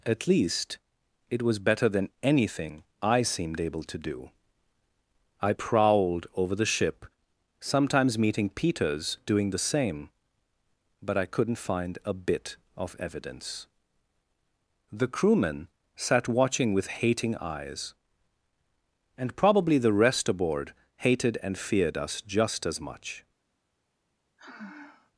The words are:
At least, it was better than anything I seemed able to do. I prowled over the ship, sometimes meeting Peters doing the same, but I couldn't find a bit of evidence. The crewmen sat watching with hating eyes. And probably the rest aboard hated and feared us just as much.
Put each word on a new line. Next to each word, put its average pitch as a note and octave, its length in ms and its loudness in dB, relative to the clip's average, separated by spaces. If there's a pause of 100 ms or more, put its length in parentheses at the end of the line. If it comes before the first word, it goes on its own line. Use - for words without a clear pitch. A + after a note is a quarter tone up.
At - 240 -2
least, E3 520 0 (500)
it A#2 140 -2
was A2+ 160 2
better G#2+ 280 2
than G2 220 0 (140)
anything F#2+ 600 0 (200)
I A#2 180 4
seemed E2+ 400 -2
able D#2+ 220 -4
to - 140 -10
do. C#2+ 340 -8 (1080)
I G2+ 120 2
prowled G2+ 840 4
over F#2 200 0
the G#2+ 100 0
ship, - 400 -2 (540)
sometimes C3+ 600 0
meeting G#2+ 300 2
Peters E2+ 760 -2
doing G#2 260 2
the F2+ 80 -4
same, F2+ 500 -2 (960)
but G2+ 140 -2
I F#2+ 80 0
couldn't A#2 400 -2
find F2+ 400 -4
a G#2 80 -2
bit F2+ 420 -4 (220)
of F#2 200 -8
evidence. C#2+ 680 -10 (1200)
The A2+ 160 0
crewmen A2 600 2 (300)
sat - 320 0
watching B2+ 440 2
with F#2+ 140 0
hating A#2 500 0
eyes. D2 560 -10 (1200)
And B2 180 -6
probably F#3 420 4
the A#2 160 4
rest A2+ 360 4
aboard E2 440 -2 (240)
hated B2 460 2
and F#2+ 140 -4
feared E2+ 400 0
us D2 240 -6
just G#2+ 440 -2
as E2 140 -4
much. - 460 -14 (1900)